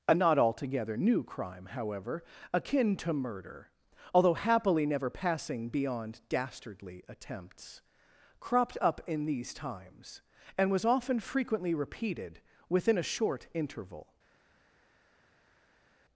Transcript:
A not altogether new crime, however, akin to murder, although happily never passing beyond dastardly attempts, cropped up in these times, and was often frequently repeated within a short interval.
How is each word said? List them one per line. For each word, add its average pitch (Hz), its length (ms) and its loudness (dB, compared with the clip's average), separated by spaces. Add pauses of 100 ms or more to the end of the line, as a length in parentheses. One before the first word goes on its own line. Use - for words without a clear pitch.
A 165 80 6
not 170 240 6
altogether 117 580 2
new 180 260 4
crime, 92 440 -8
however, 110 560 -6 (300)
akin 214 440 2
to 170 160 -2
murder, 110 580 -6 (420)
although 180 200 8
happily 202 520 4
never 135 240 0
passing 139 600 -2
beyond 117 580 -2
dastardly 101 800 -6
attempts, - 720 -14 (580)
cropped 247 420 0
up 170 260 2
in 151 180 -2
these 135 280 -4
times, 104 680 -12 (360)
and 190 140 2
was 190 140 0
often 247 340 2
frequently 185 540 -2
repeated 139 680 -4 (280)
within 185 280 4
a 170 60 0
short 170 500 -2
interval. 98 600 -6 (2000)